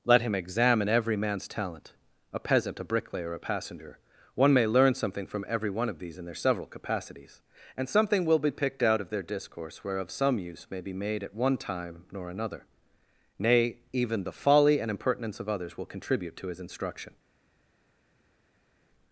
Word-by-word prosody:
Let 120 -1 +7
him 115 -3 -1
examine 105 +4 +3
every 115 -1 +3
man's 105 -2 -2
talent; 90 -7 -7 0.4
a - - -3
peasant, - - +1
a - - -4
bricklayer, 85 -1 -3
a - - -10
passenger: - - -6 0.3
one 140 +2 +6
may 130 -4 +6
learn 130 +4 +6
something 100 -6 -4
from 100 -1 -5
every 110 -2 -1
one 115 +5 -1
of 90 -8 -8
these 85 -1 -10
in 90 - -10
their 85 - -9
several - - +1
capacities, - - -7 0.3
and 130 0 -2
something 205 +2 +3
will 160 -1 +5
be 150 +1 +2
picked 135 -1 -3
out 110 -2 +5
of 100 -2 -8
their 105 -2 -1
discourse 85 -2 -8
whereof 95 -2 -3
some 135 +3 +1
use 85 -2 -10
may 95 -1 -5
be 95 - -8
made 100 +2 -3
at 100 - -9
one 130 +4 +2
time 90 -6 -7
nor 90 -2 -8
another; 110 +3 -6 0.7
nay, 120 +2 +4 0.2
even 115 -5 0
the - - -6
folly 145 +1 +6
and 115 - -3
impertinence 110 0 -2
of 100 - -7
others 90 -6 -4
will - - -6
contribute 85 -2 -3
to 95 - -9
his 90 0 -7
instruction. 90 - -8
105 Hz, 180 wpm, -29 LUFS, 95-125 Hz, 0.7 s, Let